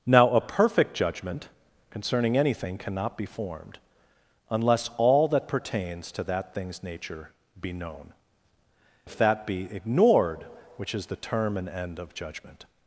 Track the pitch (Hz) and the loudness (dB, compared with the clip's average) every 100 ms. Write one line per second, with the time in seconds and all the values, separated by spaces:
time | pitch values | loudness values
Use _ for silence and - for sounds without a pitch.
0 | - 127 120 117 - - 220 - 151 - | 8 8 10 6 2 2 4 4 0 0
1 | 87 - 92 139 - _ _ _ _ 107 | -2 -2 -8 -8 -10 _ _ _ _ -12
2 | - 123 117 127 147 113 92 95 - 95 | -4 0 2 2 2 -2 -6 -6 -6 -4
3 | 107 - 101 - 98 80 85 - _ _ | -4 -6 -10 -6 -8 -8 -14 -20 _ _
4 | _ _ _ _ _ 110 117 117 - - | _ _ _ _ _ -2 2 2 0 2
5 | 117 139 151 147 - 135 - 107 90 87 | 4 4 4 0 0 -6 -4 -6 -6 -10
6 | 85 - 87 92 - - 92 87 92 82 | -10 -8 -4 -4 -6 -10 -10 -10 -12 -10
7 | - 80 78 _ _ 90 92 90 85 73 | -12 -12 -14 _ _ -12 -10 -8 -10 -12
8 | 76 _ _ _ _ _ _ _ _ _ | -18 _ _ _ _ _ _ _ _ _
9 | - - 110 110 - 92 92 101 110 135 | -20 2 2 2 -2 -6 -6 -8 -2 4
10 | 233 156 87 78 - - - - 101 107 | 6 6 4 -2 -12 -20 -20 -12 -6 -6
11 | - 92 - 113 107 98 92 90 87 82 | -6 -10 -4 -2 -2 -4 -6 -8 -8 -10
12 | 85 - 80 - 85 69 - _ | -12 -12 -12 -12 -18 -20 -20 _